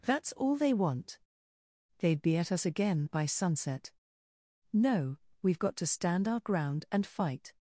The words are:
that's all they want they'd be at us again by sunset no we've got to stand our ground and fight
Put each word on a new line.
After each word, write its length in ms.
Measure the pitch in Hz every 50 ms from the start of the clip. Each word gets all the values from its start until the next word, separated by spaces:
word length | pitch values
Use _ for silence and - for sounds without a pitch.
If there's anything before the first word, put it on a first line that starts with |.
| -
that's 280 | - 262 311 - - -
all 220 | - 269 269 285
they 180 | 285 294 277 254
want 460 | 202 190 156 127 127 175 - - - _ _ _ _ _ _ _ _ _ _ _ _ _ _ _ _
they'd 220 | - 170 160 147
be 160 | - 170 160
at 140 | 165 170 -
us 140 | 185 170 -
again 420 | 180 160 - 202 208 180 151 147 151
by 140 | - 156 151
sunset 680 | 147 - - 196 175 160 - - 143 131 135 - - _ _ _ _ _ _ _ _ _ _ _ _ _ _ _ _ -
no 440 | 208 233 269 247 180 139 131 139 - - - - _ -
we've 160 | 185 170 -
got 160 | 175 - -
to 100 | - 165
stand 400 | 156 - - - 175 175 185 196
our 120 | 220 233 233
ground 460 | _ - 202 165 147 143 143 151 - _
and 140 | - 202 196
fight 480 | - - - 196 151 127 131 - - _ _ _ _